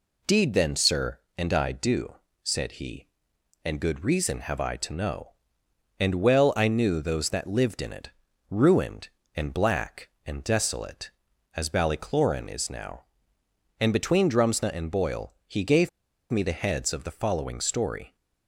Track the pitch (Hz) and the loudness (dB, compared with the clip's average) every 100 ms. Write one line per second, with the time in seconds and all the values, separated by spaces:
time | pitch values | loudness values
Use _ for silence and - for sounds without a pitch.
0 | _ _ - 208 175 95 80 71 - 73 | _ _ 0 2 4 2 2 2 2 2
1 | 62 - _ - 85 85 67 65 117 101 | -2 -6 _ -6 0 2 0 -2 0 0
2 | - - _ _ - - 64 - 65 57 | -2 -14 _ _ -4 -4 -4 -8 -12 -12
3 | _ _ _ _ _ _ 82 76 82 71 | _ _ _ _ _ _ -8 -2 -2 -2
4 | 98 92 - 64 - 69 65 62 - 78 | -2 0 -2 -6 -6 -4 -4 -6 -8 -4
5 | 101 87 - _ _ _ _ _ _ _ | -4 -6 -12 _ _ _ _ _ _ _
6 | 95 92 110 135 143 110 110 113 113 82 | 0 4 4 6 4 4 2 4 2 2
7 | 78 80 76 95 - 107 127 - 55 - | 0 -2 0 -4 -2 0 0 -2 -10 -10
8 | - _ _ _ _ 98 151 180 60 52 | -16 _ _ _ _ 4 6 6 2 -8
9 | - _ _ - 73 76 107 80 55 - | -18 _ _ -6 -4 0 2 0 -4 -14
10 | - _ - 69 67 110 - 62 52 - | -20 _ -10 -8 0 0 0 -4 -10 -12
11 | - _ _ _ _ - - 95 82 78 | -18 _ _ _ _ -6 -2 0 2 0
12 | - 143 131 67 53 50 - 60 50 50 | -2 0 2 0 -6 -8 -8 -8 -12 -14
13 | _ _ _ _ _ _ _ _ 113 107 | _ _ _ _ _ _ _ _ 2 2
14 | - 180 185 117 117 110 107 85 82 95 | 2 4 4 4 4 2 -2 -2 -2 0
15 | 82 58 52 _ _ 107 90 151 180 _ | 0 -2 -8 _ _ -4 2 4 2 _
16 | _ _ _ 110 90 78 101 71 - 76 | _ _ _ 0 0 -2 -2 -2 -4 -6
17 | 82 - 110 87 65 60 - 120 101 53 | -10 -4 -2 -2 -4 -6 -4 -2 -2 -4
18 | - _ _ _ | -12 _ _ _